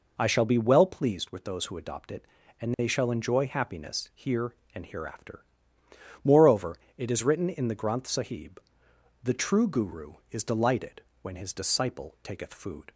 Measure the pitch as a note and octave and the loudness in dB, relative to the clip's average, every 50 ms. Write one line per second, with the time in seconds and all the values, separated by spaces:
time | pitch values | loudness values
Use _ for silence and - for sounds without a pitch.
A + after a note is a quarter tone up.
0 | _ _ _ - A#2 A2 - B2+ A#2 A2 B2 A#2+ A2 A2+ C3 D3+ F#3+ F#3 - - | _ _ _ -2 -2 0 2 2 2 4 2 2 4 6 6 6 6 4 2 -4
1 | D#3+ A#2+ G2 F2 - - - F2+ _ G#2 F#2 F2+ - - G2 E2 D#2 - C#2+ - | -4 -4 -4 -4 -8 -10 -12 -12 _ -8 -6 -6 -6 -8 -8 -10 -10 -10 -12 -12
2 | - - - - _ _ _ _ _ - _ _ A#2 A#2 B2 - A#2+ A2 - - | -12 -12 -14 -14 _ _ _ _ _ -20 _ _ -4 -4 -2 -2 -2 0 0 0
3 | B2+ A#2+ A#2+ A#2 A2 - A#2+ C3 C#3+ C3+ - C#3+ B2+ - - E2 D2 - - - | 0 0 0 -2 0 2 2 2 0 0 -2 -4 -4 -4 -6 -12 -12 -8 -8 -8
4 | - - _ _ - C#3 B2 A#2 A#2+ A#2+ _ _ _ _ _ G2 E2+ - - E2+ | -10 -10 _ _ -4 -2 -2 -2 -2 -6 _ _ _ _ _ -12 -12 -10 -10 -10
5 | D#2 D2 - - _ - - - _ _ _ _ _ _ _ _ _ _ - - | -10 -10 -12 -14 _ -20 -20 -20 _ _ _ _ _ _ _ _ _ _ -20 -20
6 | - - - - _ C#3 C#3+ D3+ D#3+ D3 A2+ G2 F2+ E2 E2 _ _ _ _ - | -20 -20 -20 -2 _ 8 10 10 10 10 8 6 0 -8 -10 _ _ _ _ -8
7 | C3 A#2 B2 A2+ A2 C3+ D#3 E3+ F3+ F3+ E3+ - B2+ A#2 G#2+ G2+ - G#2+ A2+ B2+ | -4 -2 -2 0 2 2 2 2 0 -4 -2 -2 -2 -4 -2 -2 -2 -2 -2 -2
8 | B2+ - - C3+ A#2+ - B2 D2+ D2+ D#2 F2+ - _ _ _ _ _ _ _ _ | -4 -6 -6 -6 -6 -6 -10 -12 -12 -16 -20 -20 _ _ _ _ _ _ _ _
9 | _ _ _ _ - B2 C3 - - - G3 G#3 A#3+ G#3 - C3 G#2+ F2+ - E2 | _ _ _ _ -4 -4 -2 -2 -2 0 2 2 2 2 0 -2 -2 -2 -6 -12
10 | D2+ D2 D#2 _ _ _ - A2+ - - A#2 A2 A2+ B2 C3 A2+ - - _ - | -14 -16 -18 _ _ _ -8 -6 -4 -2 0 2 2 2 2 0 -4 -10 _ -20
11 | _ _ _ _ _ G2+ F#2+ F2 F#2+ F#2 - - F#2 - - - C3 B2 - - | _ _ _ _ _ -12 -10 -10 -10 -10 -8 -4 -2 0 0 0 0 -4 -4 -8
12 | C2+ D#2+ _ _ _ - G2+ - - - - - - G2+ D#2+ D2 - - _ | -14 -14 _ _ _ -12 -10 -10 -10 -14 -14 -12 -10 -10 -10 -10 -14 -20 _